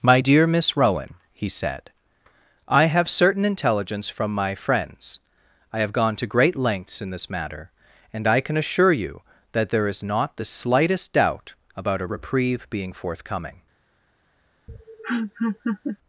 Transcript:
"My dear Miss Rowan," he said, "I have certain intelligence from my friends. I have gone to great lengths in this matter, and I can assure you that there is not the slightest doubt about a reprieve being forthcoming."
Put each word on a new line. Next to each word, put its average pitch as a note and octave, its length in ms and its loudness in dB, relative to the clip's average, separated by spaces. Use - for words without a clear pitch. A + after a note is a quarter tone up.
"My B2+ 160 8
dear C#3 300 6
Miss E3 300 0
Rowan," F2+ 380 0
he G#2 140 -4
said, - 420 -4
"I C#3+ 160 4
have E3+ 240 2
certain G3 360 2
intelligence G#2+ 640 -2
from G#2 240 -4
my G2 220 -2
friends. - 640 -2
I A2 60 -4
have G#2+ 120 0
gone A2+ 260 0
to A#2+ 100 -4
great B2+ 280 2
lengths A2+ 460 -4
in F#2+ 100 -6
this - 180 -4
matter, E2 400 -8
and A2 120 -6
I A2+ 140 4
can D3+ 180 -2
assure F3+ 360 2
you F2+ 300 -4
that A2 200 0
there G#2+ 180 2
is G2 120 -4
not G#2+ 360 -4
the A2+ 80 -6
slightest D#3 680 2
doubt F2 440 0
about G2 260 -4
a F#2 60 -4
reprieve B2 640 -2
being F#2+ 220 -6
forthcoming." F2 680 -8